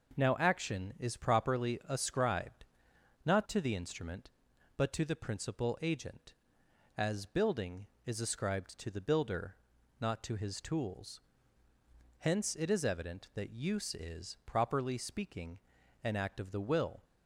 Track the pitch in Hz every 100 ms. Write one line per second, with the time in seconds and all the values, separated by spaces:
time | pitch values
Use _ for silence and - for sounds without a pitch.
0 | _ - 131 127 170 185 - 98 95 -
1 | 120 - - 113 131 127 120 117 - 135
2 | - - 123 90 - - - _ _ _
3 | _ _ 151 202 208 214 139 98 90 -
4 | 85 85 - _ _ _ _ - 139 -
5 | 156 156 - 104 - - 120 - 165 151
6 | - - - _ _ _ _ _ _ -
7 | 107 104 98 - 220 135 90 90 101 _
8 | - 110 113 - 98 98 95 - 117 98
9 | 95 156 117 90 92 - _ _ _ _
10 | 113 113 - 110 104 98 - 160 110 -
11 | 101 - _ _ _ _ _ _ _ -
12 | - _ 160 190 - - 160 208 135 85
13 | 85 90 - - 101 113 156 208 - 87
14 | 82 82 85 - - 113 117 139 127 123
15 | - - 202 - 85 92 _ _ _ _
16 | 117 104 98 - 95 101 101 160 95 -
17 | _ _